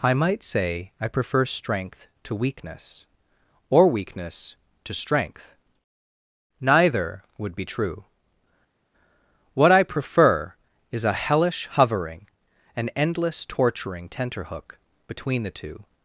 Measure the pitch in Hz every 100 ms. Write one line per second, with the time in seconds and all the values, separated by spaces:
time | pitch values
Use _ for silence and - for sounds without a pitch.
0 | 127 131 165 214 - 110 90 87 87 _
1 | 113 - 123 131 131 - - 101 92 -
2 | - _ - 104 127 - 85 78 - -
3 | - _ _ _ _ _ _ 143 185 110
4 | 92 95 85 - - - _ _ - 104
5 | - 147 82 - - _ _ _ _ _
6 | _ _ _ _ _ _ 131 151 175 117
7 | 85 95 _ - 104 87 92 - 101 90
8 | - _ _ _ _ _ _ _ _ _
9 | _ _ _ _ _ - 156 190 190 151
10 | - - 147 82 80 _ _ _ _ 117
11 | 107 - - 151 175 - - - 123 107
12 | 80 82 - _ _ _ _ - 117 -
13 | 156 170 170 - - - 123 - 98 87
14 | 87 - 123 104 87 80 - - _ _
15 | _ - 135 127 104 - 78 76 - _